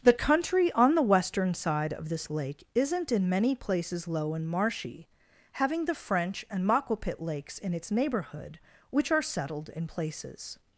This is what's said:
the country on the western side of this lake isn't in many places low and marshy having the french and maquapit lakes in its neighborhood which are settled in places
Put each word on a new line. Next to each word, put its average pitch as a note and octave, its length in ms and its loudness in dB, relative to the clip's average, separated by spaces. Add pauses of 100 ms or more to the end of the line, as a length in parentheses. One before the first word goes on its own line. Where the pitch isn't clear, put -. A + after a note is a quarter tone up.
the A#3+ 100 10
country F4 580 2
on C4 240 6
the D#4+ 80 4
western F#3+ 500 2
side D#3 400 -2
of D#3 160 -8
this D#3+ 200 -6
lake D3 340 -6 (100)
isn't C#4+ 380 0
in F#3+ 180 2
many G#3 240 2
places F3 540 -4
low D#3 260 -2
and D#3+ 140 -4
marshy E3+ 600 -4 (460)
having D4+ 320 0
the D#4+ 80 -2
french F#3 560 -2
and F#3 160 -2
maquapit G#3+ 560 0
lakes D#3 380 -6
in F3+ 140 -2
its E3+ 180 -6
neighborhood G3+ 680 -2 (300)
which C#4+ 220 0
are D#4 100 4
settled D3+ 480 -6
in E3 180 -6
places - 720 -8 (200)